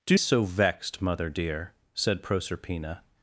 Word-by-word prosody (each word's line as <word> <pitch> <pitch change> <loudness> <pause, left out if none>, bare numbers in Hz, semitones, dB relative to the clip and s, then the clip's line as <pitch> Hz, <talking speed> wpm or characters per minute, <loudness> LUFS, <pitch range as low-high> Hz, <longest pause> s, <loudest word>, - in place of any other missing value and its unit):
"Do 185 - +8
so 130 - +5
vexed, 100 +1 +1
mother 85 -3 -1
dear," 80 +2 -4 0.2
said - - +1
Proserpina. 85 0 -4
90 Hz, 130 wpm, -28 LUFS, 80-100 Hz, 0.2 s, Do